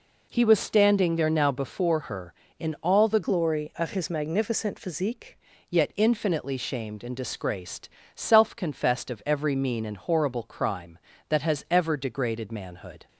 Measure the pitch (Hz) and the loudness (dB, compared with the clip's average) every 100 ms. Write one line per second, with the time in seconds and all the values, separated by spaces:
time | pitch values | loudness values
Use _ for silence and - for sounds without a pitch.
0 | _ _ _ - 220 214 - 214 202 202 | _ _ _ 0 4 4 4 4 6 4
1 | 175 165 156 160 143 131 131 - 175 160 | 2 2 2 4 2 0 -6 -2 0 0
2 | - 101 87 _ _ _ 160 151 170 196 | -2 -8 -8 _ _ _ -6 -4 2 4
3 | 214 214 165 180 165 156 151 - 170 196 | 4 2 0 0 0 0 -4 -6 -4 -4
4 | - 160 151 175 214 220 214 - 185 156 | -4 -4 -2 -2 -2 -2 -4 -6 -10 -4
5 | 196 247 - _ _ _ _ 175 147 - | -4 -4 -16 _ _ _ _ 0 0 2
6 | 226 233 202 165 139 131 - 127 110 104 | 2 2 0 0 -2 -6 -4 -6 -6 -8
7 | 120 127 123 - 135 101 90 - - _ | -8 -6 -6 -4 -4 -4 -8 -14 -16 _
8 | - - - 220 220 - 160 - 139 123 | -20 -14 6 6 6 -2 -6 0 0 0
9 | - 113 - 147 147 135 135 117 110 107 | -4 -6 -2 0 0 0 0 -2 -4 -6
10 | - 160 147 123 - - 123 95 85 82 | -2 0 0 -2 -8 -4 -2 -2 -10 -20
11 | _ - _ 151 156 151 - 180 160 147 | _ -20 _ -2 0 -4 0 0 2 -4
12 | 131 123 120 113 104 110 92 90 92 85 | -4 -2 -2 -2 -6 -8 -8 -12 -14 -16
13 | - | -20